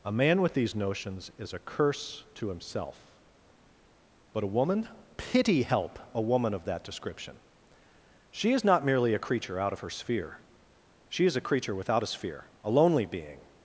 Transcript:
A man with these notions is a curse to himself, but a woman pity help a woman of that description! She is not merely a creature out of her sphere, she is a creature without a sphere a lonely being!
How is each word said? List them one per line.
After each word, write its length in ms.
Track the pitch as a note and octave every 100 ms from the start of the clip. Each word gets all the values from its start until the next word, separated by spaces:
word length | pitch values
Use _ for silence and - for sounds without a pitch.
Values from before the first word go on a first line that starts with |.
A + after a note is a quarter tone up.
A 80 | G#2
man 300 | A2 C#3+ F#3
with 120 | F3+
these 200 | C#3 A2+
notions 560 | G#2+ G2 G2+ G#2 F#2+ - -
is 160 | G#2
a 60 | F2+
curse 640 | - - D3 C#3 - - -
to 140 | - G#2+
himself, 680 | F2 - G#2+ D2 - - - _ _ _ _ _ _ _ _ _ _ _
but 100 | A2
a 100 | G2+
woman 340 | A2 D3 G3+ A3 - -
pity 460 | - - B3+ A#3+ D#3+
help 380 | A#2+ A2+ E2+ - -
a 80 | A#2
woman 320 | A2 B2 A#2
of 100 | G2
that 200 | E2 F2
description! 520 | - - - E2+ - - - _ _ - - - _ - _
She 200 | - G#3
is 120 | C4
not 220 | G3+ F3 C#3
merely 260 | C3 A#2+
a 60 | G#2
creature 420 | - A#2+ - F#2
out 120 | G2
of 80 | F#2+
her 100 | A2
sphere, 500 | - - A#2 D#2+ - - - _ _ _ _ _
she 160 | -
is 120 | F3+ B2
a 40 |
creature 340 | - C3+ -
without 300 | F#2+ F#2+ A2+
a 40 | G#2
sphere 420 | - F#2 C#2+ - -
a 80 | G#2+
lonely 360 | B2+ E3+ D3+ F#2
being! 400 | F#2 D2 C#2 - -